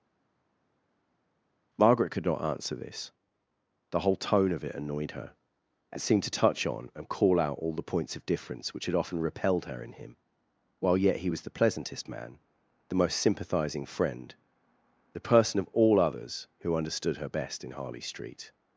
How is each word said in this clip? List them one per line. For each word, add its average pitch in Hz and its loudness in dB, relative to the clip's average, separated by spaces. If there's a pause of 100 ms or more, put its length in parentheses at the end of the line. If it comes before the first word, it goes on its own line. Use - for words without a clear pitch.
(1800)
Margaret 113 6
could 95 -6
not 80 0
answer - -4
this. - -12 (800)
The 87 0
whole 95 2
tone 95 2
of 76 -4
it 71 -8
annoyed 73 -4
her. 60 -12 (580)
It - -10
seemed 104 4
to - -6
touch - 2
on 60 -6
and 78 -12
call 92 4
out 73 0
all 82 -2
the 78 -6
points 80 -4
of 76 -12
difference - -4
which - -10
had 87 -2
often 85 -2
repelled 82 0
her 64 -10
in 58 -12
him; 57 -16 (640)
while 90 4
yet 95 4
he 90 -2
was 82 -2
the - -12
pleasantest - 0
man, 58 -12 (500)
the 95 -4
most 87 2
sympathising 80 0
friend, 64 -4 (760)
the 107 -12
person 113 4
of 90 -4
all 110 6
others 64 -2 (120)
who 85 0
understood 78 -2
her 71 -8
best - -8
in 64 -12
Harley 64 -10
Street. - -12 (260)